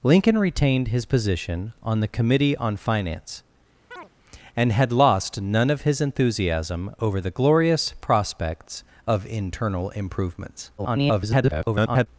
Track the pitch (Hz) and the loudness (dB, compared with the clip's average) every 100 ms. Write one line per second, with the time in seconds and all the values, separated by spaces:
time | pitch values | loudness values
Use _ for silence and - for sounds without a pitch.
0 | 123 180 226 220 190 - 143 131 123 123 | 6 6 6 2 0 2 2 2 0 -2
1 | - 127 104 87 - 85 107 - 113 110 | 0 0 2 -2 -2 -6 -6 -8 -2 0
2 | 107 - 117 135 143 143 117 101 - 110 | 0 0 2 2 2 0 -2 -2 -2 -2
3 | 92 80 - - _ _ _ _ _ 359 | -2 -8 -12 -18 _ _ _ _ _ -18
4 | - _ _ - - - 120 101 127 120 | -18 _ _ -20 -10 -2 0 2 2 4
5 | 139 95 - - 98 110 123 147 151 139 | 4 4 -2 -8 -2 0 2 0 -2 0
6 | 143 - 123 110 90 80 82 87 98 - | -2 0 0 0 0 0 -2 -6 -8 -4
7 | 110 98 92 - 135 160 165 160 - - | -2 -2 -4 0 2 4 2 0 -2 -8
8 | - 110 98 - 82 82 - - _ - | 0 2 2 -4 -6 -6 -14 -18 _ -10
9 | - 107 98 110 98 - 110 92 95 104 | -2 -2 -2 -6 -6 -4 -4 -2 -4 -6
10 | 95 - 92 - - - - - 101 120 | -6 -4 -4 -6 -14 -14 -18 -8 -2 0
11 | 143 107 104 131 127 - - 101 113 120 | 2 0 2 2 2 0 -2 0 2 2
12 | 113 | 0